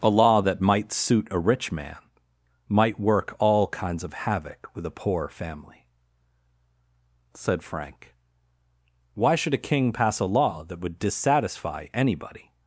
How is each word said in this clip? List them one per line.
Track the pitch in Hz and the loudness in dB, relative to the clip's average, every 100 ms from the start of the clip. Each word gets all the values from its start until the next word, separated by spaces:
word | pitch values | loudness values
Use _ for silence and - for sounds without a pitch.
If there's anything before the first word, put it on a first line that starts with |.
A | 110 | 4
law | 104 117 110 | 6 6 6
that | 98 92 | 2 2
might | 95 101 107 | 2 2 0
suit | - - 117 - | -6 2 2 2
a | 92 | -2
rich | 85 131 - | 0 0 -2
man, | 80 71 - _ _ _ _ _ _ _ | -8 -10 -16 _ _ _ _ _ _ _
might | 104 113 107 | 2 2 0
work | 104 104 - - | 0 0 -2 0
all | 107 107 101 | 2 4 2
kinds | - 92 85 | -2 -6 -6
of | 85 | -8
havoc | - - 101 73 - - | -6 -4 -4 -6 -16 -16
with | - 85 | -10 -10
a | - | -4
poor | - 90 73 | -2 -2 -4
family," | - 82 76 - - _ _ _ _ _ _ _ _ _ _ _ _ _ _ _ | -8 -10 -10 -18 -20 _ _ _ _ _ _ _ _ _ _ _ _ _ _ _
"Said | - - 87 | -6 -2 -2
Frank, | - 80 73 - - _ _ _ _ _ _ _ _ _ _ | -4 -10 -10 -16 -20 _ _ _ _ _ _ _ _ _ _
"why | - 123 | 0 2
should | 160 165 | 2 0
a | 143 - | -4 0
King | 143 127 | 0 0
pass | 107 110 - | 2 0 0
a | 95 | 0
law | 110 139 82 | 2 2 -2
that | 80 85 | -12 -8
would | 87 82 | -8 -4
dissatisfy | 104 - 143 143 107 - 85 73 76 | -4 0 2 2 0 -6 -8 -8 -8
anybody?" | 120 131 82 - - _ _ | -2 0 0 -8 -16 _ _